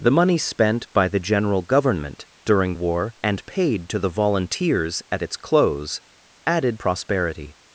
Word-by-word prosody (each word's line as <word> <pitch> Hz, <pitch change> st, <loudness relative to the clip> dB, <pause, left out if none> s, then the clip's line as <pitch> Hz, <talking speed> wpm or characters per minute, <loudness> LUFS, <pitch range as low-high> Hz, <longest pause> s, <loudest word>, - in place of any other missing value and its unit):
The 120 Hz, -, +5 dB
money 170 Hz, +5 st, +4 dB
spent 115 Hz, -4 st, 0 dB
by 95 Hz, -2 st, +5 dB
the 100 Hz, +1 st, -1 dB
general 100 Hz, 0 st, +1 dB
Government 90 Hz, -, 0 dB, 0.2 s
during 95 Hz, -4 st, +3 dB
war, 85 Hz, +5 st, -2 dB
and 100 Hz, -2 st, -1 dB
paid 120 Hz, -, -1 dB
to -, -, -2 dB
the 95 Hz, -, 0 dB
volunteers 95 Hz, -, 0 dB
at -, -, -2 dB
its -, -, -4 dB
close, 75 Hz, +1 st, +1 dB, 0.5 s
added 130 Hz, -9 st, +1 dB
prosperity. 90 Hz, -6 st, -3 dB
100 Hz, 145 wpm, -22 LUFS, 85-120 Hz, 0.5 s, The